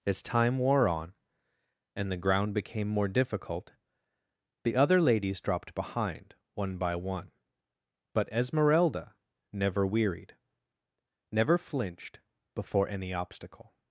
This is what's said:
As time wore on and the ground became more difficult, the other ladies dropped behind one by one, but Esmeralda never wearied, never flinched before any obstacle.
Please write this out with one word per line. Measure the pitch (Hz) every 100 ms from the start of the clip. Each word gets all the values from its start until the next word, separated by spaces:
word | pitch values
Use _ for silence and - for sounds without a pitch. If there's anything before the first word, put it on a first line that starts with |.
As | - 95
time | - 120 117 131
wore | 127 139 107
on | 82 82 _ _ _ _ _ _ _ _
and | 101 98
the | 92
ground | 92 95 104
became | 101 - 110 104
more | 107 101
difficult, | 98 127 101 - 87 - _ _ _ _ _ _ _ _ _
the | 117
other | 123 147 185
ladies | 156 110 98 95
dropped | - 90 -
behind | - - 117 104 82 - - _
one | - 98 92
by | 87
one, | 87 92 92 - _ _ _ _ _ _ _ _
but | - -
Esmeralda | 113 127 156 151 156 175 95 - _ _ _ _
never | 101 98 98
wearied, | 98 110 107 87 95 - _ _ _ _ _ _ _ _ _
never | 107 113 170
flinched | - 139 98 85 - - _ _ _
before | - - 101 98
any | 101 92
obstacle. | 92 90 - 92 - - _ _